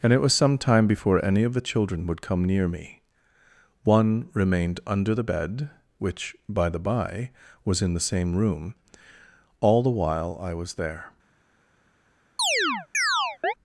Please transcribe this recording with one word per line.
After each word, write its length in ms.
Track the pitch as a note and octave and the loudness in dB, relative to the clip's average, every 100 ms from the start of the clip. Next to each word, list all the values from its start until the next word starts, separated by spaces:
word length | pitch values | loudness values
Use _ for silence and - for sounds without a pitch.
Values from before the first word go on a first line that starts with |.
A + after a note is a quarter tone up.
And 80 | A#2 | 4
it 100 | B2+ | 4
was 120 | C#3 | 4
some 240 | - C#3 C#3 | 4 2 2
time 300 | - A2+ G#2+ | 4 4 4
before 360 | G#2 G#2 F#2 | 2 2 2
any 200 | G2 G2 | 4 2
of 100 | A#2 | 2
the 80 | B2+ | -2
children 460 | A#2+ A2+ G2+ F2 E2+ | -2 -2 0 -2 -4
would 160 | D#2+ | -6
come 200 | - F2+ | -2 0
near 240 | F2+ F#2+ F#2 | 2 2 0
me; 360 | E2+ D#2 - _ _ _ _ _ _ _ _ | -2 -12 -20 _ _ _ _ _ _ _ _
one 480 | - G#2+ A2 A2 - | 4 4 4 0 -2
remained 460 | G#2+ F#2+ F2+ F2 F2 - | 0 2 2 0 -4 -4
under 260 | G2 G2+ | -2 0
the 140 | A2 | 0
bed 480 | A2 E2 E2 A#2 D3 _ _ _ | -2 -4 -4 -6 -10 _ _ _
(which, 400 | G2 - - - - | -6 -6 -12 -14 -6
by 220 | G2 F2 | -2 0
the 100 | E2 | -2
by, 520 | G2 A#2+ F2+ F#2+ B2+ _ - - | -2 -2 -4 -6 -10 _ -20 -8
was 160 | - F2+ | -2 0
in 140 | F#2+ | 0
the 120 | F2 - | 0 -2
same 280 | F#2+ F2 | -2 0
room), 400 | F2+ G#2+ D2+ E2+ - _ - - - - _ _ _ | 0 0 -2 -8 -14 _ -20 -20 -20 -20 _ _ _
all 220 | G#2+ A#2 | 2 4
the 80 | B2+ | 2
while 480 | A#2 D#2 D#2+ E2+ E2+ | 0 -2 -2 -4 -8
I 140 | F#2 | -8
was 220 | E2+ F2 | -8 -8
there. 380 | - D#2+ D#2+ - _ _ _ _ _ _ _ _ _ _ _ _ - B5+ C#5 D#5 G5 E5 - - A#4 G4 - E4+ G4+ | -8 -8 -8 -18 _ _ _ _ _ _ _ _ _ _ _ _ -6 -2 0 -2 -4 -8 -6 -2 -2 -4 -4 -6 -4